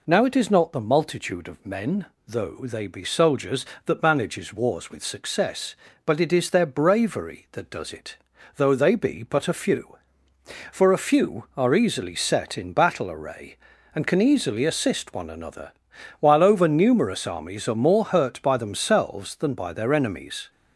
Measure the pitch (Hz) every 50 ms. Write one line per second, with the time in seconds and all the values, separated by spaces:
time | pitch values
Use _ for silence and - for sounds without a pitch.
0 | _ - 165 196 240 269 - 269 214 - 208 180 160 - - 131 107 104 131 156
1 | 151 - - 101 - - 95 87 87 92 82 _ _ 98 95 95 101 131 185 208
2 | 170 - _ _ _ - 107 117 101 78 - - 127 123 113 113 104 92 - 101
3 | 90 - - - 165 160 139 113 - 92 127 131 - - - - _ - 165 -
4 | - 160 156 139 110 90 - - 82 - - 95 120 123 92 82 - - - -
5 | - - - 135 - - - - 185 110 - - - - - _ - - _ _
6 | _ - 156 151 175 143 175 175 165 - - 180 175 147 123 147 151 175 202 226
7 | 233 196 - 107 82 82 69 - _ _ - - 87 _ - 82 78 - - -
8 | _ - - _ _ _ _ _ - - _ - 139 139 139 120 143 170 233 208
9 | - 98 71 - 117 _ - 143 - - 170 - - 208 151 117 - - - _
10 | _ _ _ _ _ _ _ _ _ - - - - - - - 190 190 190 -
11 | - - 285 285 - - - 113 - _ _ 143 127 123 143 214 240 190 117 131
12 | 92 90 85 - - - 160 117 - - - - 92 90 87 143 165 175 - -
13 | 117 92 80 78 76 71 - - - - - _ _ _ _ _ _ _ _ 160
14 | 139 - 175 185 214 277 294 254 - 143 107 110 135 160 - - - 277 - -
15 | - - - 95 87 80 82 80 82 76 - - - - _ _ _ _ _ -
16 | - - - _ - 147 151 151 175 202 220 180 180 160 147 151 196 247 262 214
17 | 139 98 92 - - - 87 82 78 85 98 107 - 123 110 113 123 160 190 226
18 | 202 - - 175 139 120 - - - 143 131 120 117 104 95 - - - 220 190
19 | 110 - - 98 98 - - _ 165 147 123 - 92 87 85 104 110 123 147 151
20 | 135 107 87 76 71 71 - - - - _ _ _ _ _